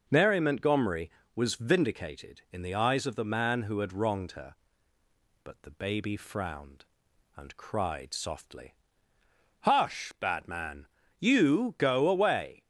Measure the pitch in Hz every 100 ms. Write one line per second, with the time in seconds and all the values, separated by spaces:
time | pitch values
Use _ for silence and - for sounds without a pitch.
0 | _ 143 208 196 156 143 147 147 107 82
1 | 82 _ _ - 120 - 117 185 131 -
2 | 80 71 - - _ 90 90 98 117 135
3 | 139 113 107 110 117 123 107 104 101 95
4 | 110 98 90 - 67 - _ _ _ _
5 | _ _ _ _ - - 71 71 98 107
6 | 104 104 - 107 90 73 71 71 - _
7 | _ _ _ - 69 - - 107 90 73
8 | 67 - 87 76 - - 60 _ _ _
9 | _ _ _ _ _ _ - 269 170 -
10 | - - 98 82 - 85 82 71 73 _
11 | _ _ 196 269 147 165 247 - 139 127
12 | 156 190 202 120 69 -